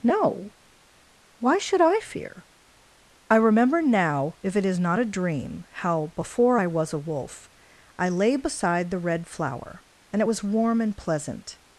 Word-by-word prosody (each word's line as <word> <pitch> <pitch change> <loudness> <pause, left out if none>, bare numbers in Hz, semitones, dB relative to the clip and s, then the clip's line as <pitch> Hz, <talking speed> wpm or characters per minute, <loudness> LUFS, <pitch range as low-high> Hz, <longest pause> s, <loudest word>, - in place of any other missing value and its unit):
'No. 310 - +1 0.9
Why 260 +8 +3
should 390 -2 +1
I 335 +6 +6
fear? - - -12 0.8
I 220 - +7
remember 230 +8 +5
now 170 - +1
if 195 0 -3
it 205 -1 +2
is 185 -2 0
not 175 +3 +1
a 245 - +3
dream 180 - -5
how, 165 -3 -2
before 240 +8 +2
I 195 -7 +2
was 160 -1 -2
a 155 - -3
Wolf, 145 -4 -9 0.5
I 180 0 +1
lay 200 +8 +2
beside 180 - -1
the 190 - -3
Red 170 -1 -3
Flower, - - -8 0.3
and 205 - +1
it 215 - +2
was 220 -1 -1
warm 225 +3 +1
and 215 -2 -2
pleasant.' 155 -3 -6
195 Hz, 165 wpm, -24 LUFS, 170-235 Hz, 0.9 s, I